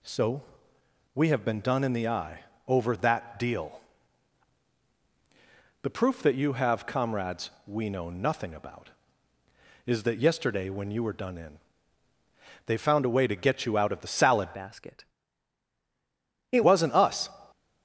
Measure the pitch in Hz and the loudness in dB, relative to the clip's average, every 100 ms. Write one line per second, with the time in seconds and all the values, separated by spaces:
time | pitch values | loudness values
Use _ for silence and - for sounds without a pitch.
0 | - - 113 139 - - _ _ _ _ | -8 -2 -2 -2 -10 -20 _ _ _ _
1 | _ 131 160 135 104 107 127 131 135 120 | _ 0 2 2 0 -2 0 0 0 0
2 | 113 110 80 82 - _ - 131 117 110 | -2 -2 -6 -12 -20 _ 0 0 2 0
3 | 117 117 - - 120 107 76 - _ _ | 2 0 -4 -6 -4 -2 -6 -12 _ _
4 | _ _ _ _ _ _ _ _ _ _ | _ _ _ _ _ _ _ _ _ _
5 | _ _ _ _ _ - _ _ - - | _ _ _ _ _ -20 _ _ -8 0
6 | 254 247 151 131 143 127 127 113 - 135 | 0 2 0 2 -2 0 0 0 -2 -2
7 | 117 104 92 90 - _ - 107 107 98 | -2 -2 -4 -6 -12 _ -10 -6 -4 -6
8 | 85 87 127 160 90 78 - - - _ | -8 -4 -4 -4 -10 -12 -16 -20 -20 _
9 | _ _ _ _ _ _ _ _ - 117 | _ _ _ _ _ _ _ _ -4 -2
10 | 110 110 147 160 123 98 95 98 101 107 | 0 2 2 2 -2 -2 -4 -6 -6 -4
11 | 113 - 95 87 82 76 _ _ _ _ | -4 -6 -8 -10 -14 -18 _ _ _ _
12 | _ _ _ _ - - - 113 - 151 | _ _ _ _ -20 -16 -4 0 2 2
13 | 127 123 127 101 139 131 123 107 104 98 | 4 2 2 2 2 2 0 2 2 -2
14 | - - 139 117 90 98 98 - - - | -6 4 4 4 0 -8 -14 -16 -20 -20
15 | - _ _ _ _ _ _ _ _ _ | -20 _ _ _ _ _ _ _ _ _
16 | _ _ _ _ _ 247 190 190 160 175 | _ _ _ _ _ 4 6 6 4 4
17 | 190 - - - - _ _ _ | 4 0 -10 -12 -20 _ _ _